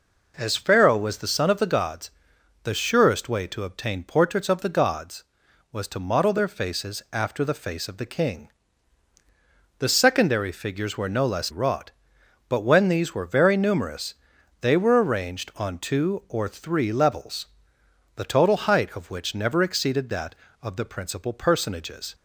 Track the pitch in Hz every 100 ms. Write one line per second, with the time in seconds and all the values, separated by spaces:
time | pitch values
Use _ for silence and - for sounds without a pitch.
0 | _ _ _ - 113 - - 214 185 110
1 | 107 - - - 160 202 202 139 85 80
2 | - _ _ _ _ _ - 104 - 240
3 | 190 98 - 110 90 - 95 - 117 95
4 | 87 151 170 202 185 185 196 165 120 80
5 | 80 - _ _ _ _ _ 107 98 -
6 | 92 120 202 208 208 - 92 87 101 104
7 | _ 113 107 - 143 - 98 82 - 95
8 | 120 - 156 78 76 _ _ _ _ _
9 | _ _ _ _ _ _ _ _ 127 -
10 | 254 - 185 113 98 - 107 95 104 -
11 | 98 110 135 90 - 78 131 95 - _
12 | _ _ _ _ _ 120 107 165 196 165
13 | 170 104 87 131 180 196 202 190 82 73
14 | - - _ _ _ _ 120 160 220 240
15 | 185 104 90 90 - - 101 87 - 139
16 | 165 202 _ 113 101 - 156 165 107 117
17 | 151 98 - - - _ _ _ _ _
18 | _ - - 131 175 208 - 196 101 -
19 | - 92 - 104 110 160 185 - 139 131
20 | 131 95 80 - - _ 113 92 113 -
21 | 90 95 120 117 - 170 - 85 - 76
22 | - -